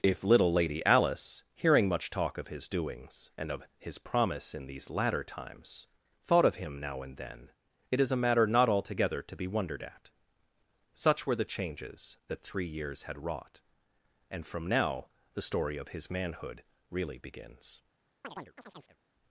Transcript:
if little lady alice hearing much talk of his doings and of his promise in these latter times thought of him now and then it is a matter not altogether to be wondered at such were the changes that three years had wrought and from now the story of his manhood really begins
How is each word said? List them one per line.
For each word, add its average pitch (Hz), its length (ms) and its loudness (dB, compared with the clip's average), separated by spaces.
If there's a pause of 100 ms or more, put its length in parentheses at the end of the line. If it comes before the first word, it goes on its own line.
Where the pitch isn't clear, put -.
if 95 200 4
little 98 280 6
lady 80 320 2
alice 98 600 2 (100)
hearing 139 340 4
much 85 220 0
talk 85 300 -2
of 82 80 -8
his 73 200 -8
doings 69 720 -4
and 78 140 -4
of 71 160 -6 (100)
his - 220 -8
promise 98 560 0
in 71 100 -8
these 67 240 -10
latter 82 340 0
times - 600 -12 (380)
thought 170 220 6
of 110 100 4
him 73 240 -6
now 69 240 -6
and 65 140 -12
then 58 340 -12 (400)
it 127 80 2
is 131 120 4
a 123 120 2
matter 117 240 6
not 120 200 6
altogether 98 540 2
to - 140 -12
be 90 100 -4
wondered 92 380 -2
at - 260 -14 (840)
such - 320 2
were 127 80 2
the 107 100 0
changes - 720 -8 (120)
that - 120 -4
three 92 260 -4
years 76 360 -6
had 71 200 -8
wrought - 380 -6 (720)
and 87 120 -6
from 82 220 -6
now 87 440 0 (260)
the 101 60 -2
story 73 360 0
of 69 120 -8
his 82 200 -8
manhood 87 540 -6 (260)
really 82 280 -4
begins - 640 -14 (1500)